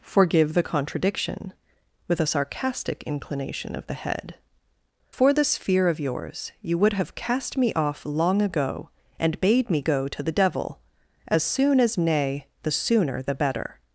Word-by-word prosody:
Forgive 165 -5 +4
the 175 - +4
contradiction," 185 +5 -2 0.5
with 175 -1 0
a 160 - +2
sarcastic 150 - -2
inclination 140 -2 -5
of - - -10
the - - -5
head. - - -6 0.7
"For 270 +2 +4
this 295 0 +3
fear 185 -1 +2
of 165 -2 0
yours 135 -4 -5
you 170 -3 -1
would 210 +3 +4
have 190 -2 -3
cast 250 +2 -3
me 245 -4 +2
off 150 -2 -1
long 170 +7 +2
ago, 160 -9 -2 0.3
and 165 -1 0
bade 230 +4 +3
me 155 -4 +1
go 135 -2 0
to - - -7
the 160 - -1
devil 190 - 0 0.5
as 160 -1 +3
soon 275 0 +3
as 235 -4 +2
nay, 145 -4 0
the 155 - -2
sooner 155 - +2
the 140 +1 -2
better. 135 -3 -3
165 Hz, 165 wpm, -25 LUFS, 145-205 Hz, 0.7 s, Forgive